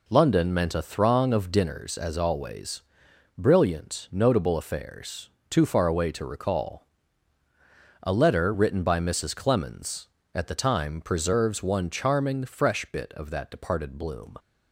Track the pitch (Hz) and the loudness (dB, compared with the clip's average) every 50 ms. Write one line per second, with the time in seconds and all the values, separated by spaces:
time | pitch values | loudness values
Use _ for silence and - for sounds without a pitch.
0 | _ _ 107 135 165 143 101 90 85 90 90 87 87 85 - 82 - - - - | _ _ 4 6 6 6 4 4 2 2 0 0 0 0 -2 -4 -6 -4 0 2
1 | 101 113 123 127 131 131 117 107 95 90 87 101 92 78 69 - - - - - | 4 4 4 4 2 2 2 0 0 2 2 2 2 0 -4 -10 -10 -10 -8 -6
2 | 80 85 76 82 85 85 76 71 67 55 53 50 50 - - - _ _ _ _ | -6 -4 -2 0 0 0 0 -2 -6 -10 -10 -12 -10 -12 -12 -12 _ _ _ _
3 | _ _ _ _ _ _ _ - 90 127 170 190 156 95 80 76 - - - - | _ _ _ _ _ _ _ 0 4 6 6 6 6 2 0 -6 -8 -12 -12 -12
4 | - - - 92 110 123 127 107 82 90 82 78 - - - 71 - - - - | -12 -8 0 2 4 4 4 4 2 2 0 0 -2 -6 -8 -8 -8 -10 -16 -16
5 | - - - - - _ _ _ _ _ - 165 156 - - 110 90 82 82 87 | -16 -14 -16 -16 -18 _ _ _ _ _ 2 2 4 4 4 2 4 4 2 2
6 | 85 82 73 - 73 64 71 - - 101 92 73 55 - - - _ _ _ _ | 0 -2 -2 -6 -10 -10 -10 -6 -4 -2 -2 -2 -2 -4 -10 -16 _ _ _ _
7 | _ _ _ _ _ _ _ _ _ _ _ _ _ _ _ _ - _ _ _ | _ _ _ _ _ _ _ _ _ _ _ _ _ _ _ _ -20 _ _ _
8 | - - 98 110 147 170 117 82 85 98 110 95 104 - 92 95 82 87 85 85 | -2 0 2 4 4 4 4 4 2 0 2 2 2 2 2 0 2 2 2 2
9 | 85 87 85 - - 80 - - - 135 131 101 71 60 55 50 - - - - | 0 -2 -2 -2 -4 -6 -8 -2 0 0 2 2 0 -4 -10 -12 -12 -10 -10 -12
10 | - _ _ _ _ _ _ 87 85 - - - - 135 123 92 73 76 76 82 | -14 _ _ _ _ _ _ -6 -4 -4 -6 -2 0 0 0 0 -2 -4 -6 -8
11 | - - 95 82 80 87 113 117 113 110 104 - - 92 98 98 90 82 - - | -4 -4 -2 -2 0 0 2 2 2 0 -2 -4 -2 -2 0 0 -2 -4 -6 -2
12 | - 135 139 143 139 139 135 135 127 - - - 147 123 - - - _ - 71 | 0 0 0 0 0 -2 -4 -4 -6 -8 -2 0 0 0 0 -2 -8 _ -8 -8
13 | 60 _ - - 78 73 78 73 67 _ - - - - 92 80 76 67 67 69 | -8 _ -10 -12 -8 -6 -6 -8 -8 _ -14 -14 -4 -4 -2 -2 -2 -8 -8 -8
14 | 80 82 71 55 50 - - - _ _ _ _ _ _ | -8 -8 -8 -10 -12 -16 -18 -20 _ _ _ _ _ _